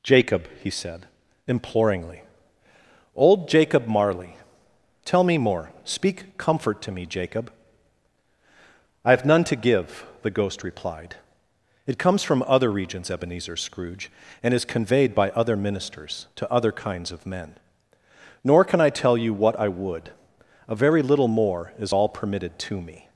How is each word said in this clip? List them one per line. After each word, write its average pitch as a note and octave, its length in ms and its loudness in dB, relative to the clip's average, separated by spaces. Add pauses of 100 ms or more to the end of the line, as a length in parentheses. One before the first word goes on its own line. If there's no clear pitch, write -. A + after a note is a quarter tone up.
"Jacob," B2 440 4 (120)
he G2+ 120 -6
said, E2+ 340 -12 (420)
imploringly. G#2 760 -2 (920)
"Old F3 320 4
Jacob D#3 380 2
Marley, G2+ 520 -2 (680)
tell F#3 180 2
me F3 140 2
more. F#2+ 320 -2 (140)
Speak - 560 -6
comfort D3+ 440 -2
to - 100 -10
me, F2+ 140 -10
Jacob!" F#2 460 -8 (1500)
"I B2 80 4
have B2 140 4
none D#3+ 200 6
to C#3+ 120 -2
give," A2 480 0 (160)
the A2 100 -4
Ghost G2 320 -4
replied. E2+ 540 -10 (680)
"It B2+ 140 -6
comes F#3+ 240 2
from C3 200 0
other C3 280 2
regions, F#2+ 380 -6
Ebenezer F2 480 -8
Scrooge, F2+ 520 -10 (320)
and A#2+ 120 2
is B2 100 0
conveyed A#2+ 500 2
by G2+ 180 2
other A#2 260 0
ministers, G2 800 -8
to - 160 -8
other A2+ 200 2
kinds F2+ 400 -8
of E2+ 140 -16
men. F2+ 300 -10 (840)
Nor D3+ 220 6
can F#3 160 2
I D#3 100 4
tell B2 280 2
you A2+ 160 -2
what G#2+ 260 2
I A2 80 0
would. F2+ 440 -6 (580)
A A#2 60 -4
very D3 260 2
little C#3 260 2
more G2+ 500 0
is G#2 140 -6
all G2+ 200 2
permitted G2 500 -6
to G2 240 -8
me. E2+ 220 -18 (100)